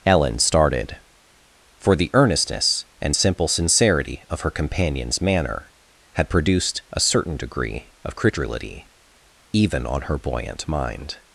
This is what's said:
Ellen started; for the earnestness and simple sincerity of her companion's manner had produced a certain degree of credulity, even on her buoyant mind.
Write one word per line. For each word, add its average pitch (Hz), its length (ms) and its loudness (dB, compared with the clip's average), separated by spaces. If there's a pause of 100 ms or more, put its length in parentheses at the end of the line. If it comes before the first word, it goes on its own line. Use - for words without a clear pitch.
Ellen 71 360 4
started; 69 580 2 (800)
for 98 180 4
the 85 200 0
earnestness - 720 2 (140)
and - 160 -2
simple 87 360 2
sincerity 85 800 2
of - 120 -6
her - 100 -2
companion's 71 720 -2
manner 85 520 -2 (400)
had - 160 -2
produced 90 540 0 (100)
a - 60 -4
certain - 380 0
degree - 560 -8 (100)
of - 120 -10
credulity, - 760 -4 (640)
even 87 320 2
on 64 180 -4
her 73 140 -2
buoyant 58 500 -6
mind. 67 520 -6 (140)